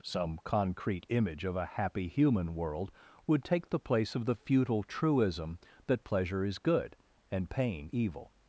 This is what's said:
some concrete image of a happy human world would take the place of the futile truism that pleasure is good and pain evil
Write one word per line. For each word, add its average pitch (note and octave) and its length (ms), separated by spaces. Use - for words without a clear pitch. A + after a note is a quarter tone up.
some E2+ 400
concrete F#2+ 680
image F#2+ 340
of F#2 120
a F2+ 100
happy F#2+ 420
human F#2+ 480
world E2 360
would D3+ 160
take F3 260
the D#3+ 100
place A2+ 360
of A#2+ 100
the A#2+ 100
futile B2 480
truism F2+ 760
that B2+ 180
pleasure F#2+ 400
is G2 140
good D#3 380
and F#2+ 200
pain F2+ 420
evil G2 400